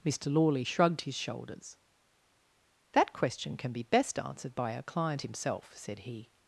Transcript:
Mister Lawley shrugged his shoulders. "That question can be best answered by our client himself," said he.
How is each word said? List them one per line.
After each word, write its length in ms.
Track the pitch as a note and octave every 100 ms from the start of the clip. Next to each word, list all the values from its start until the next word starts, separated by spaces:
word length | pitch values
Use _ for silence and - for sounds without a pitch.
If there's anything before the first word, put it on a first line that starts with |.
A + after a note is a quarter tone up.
Mister 280 | D#3+ - D3
Lawley 320 | D3+ D#3+ C3+
shrugged 380 | A#2+ - E3+ D#3+
his 140 | C#3+
shoulders. 640 | B2+ - A#2 A#2+ - - - _ _ _ _ _ _ _ _ _ _ _
"That 200 | C#4 F4+
question 420 | - C3 - D3
can 160 | C#3+ B2+
be 120 | A#2
best 340 | A#2 A#3 C#4 -
answered 380 | C3+ C#3 C3+
by 200 | B2 A#2+
our 80 | A#2
client 380 | - F3 D#3+ C#3+
himself," 560 | A#2+ A2 C#3+ F#2+ -
said 320 | - - G#2 -
he. 240 | A2+ A2+ _